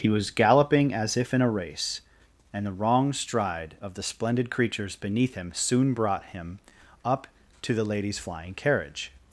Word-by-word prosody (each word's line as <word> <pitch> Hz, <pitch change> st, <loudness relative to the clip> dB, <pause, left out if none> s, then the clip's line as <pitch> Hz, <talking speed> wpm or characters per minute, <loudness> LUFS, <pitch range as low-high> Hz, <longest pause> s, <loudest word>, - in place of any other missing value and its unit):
He 110 Hz, -, +3 dB
was 105 Hz, -1 st, +1 dB
galloping 145 Hz, +1 st, +6 dB
as 110 Hz, -1 st, 0 dB
if 125 Hz, +1 st, -1 dB
in 130 Hz, -1 st, +4 dB
a -, -, +5 dB
race, 105 Hz, -7 st, -3 dB, 0.5 s
and 100 Hz, 0 st, -5 dB
the 100 Hz, -, -4 dB
wrong 120 Hz, +8 st, +2 dB
stride 95 Hz, -, -3 dB
of 100 Hz, -2 st, -10 dB
the -, -, -10 dB
splendid 120 Hz, +2 st, -1 dB
creatures 105 Hz, -6 st, -1 dB
beneath 110 Hz, +6 st, -1 dB
him 90 Hz, -2 st, -9 dB
soon 130 Hz, +6 st, +3 dB
brought 110 Hz, -4 st, 0 dB
him 90 Hz, +1 st, -13 dB, 0.4 s
up -, -, 0 dB, 0.4 s
to 125 Hz, -, -1 dB
the 110 Hz, -, 0 dB
lady's 105 Hz, -1 st, -3 dB
flying 90 Hz, 0 st, -9 dB
carriage. 90 Hz, -, -1 dB
105 Hz, 175 wpm, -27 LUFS, 95-125 Hz, 0.5 s, galloping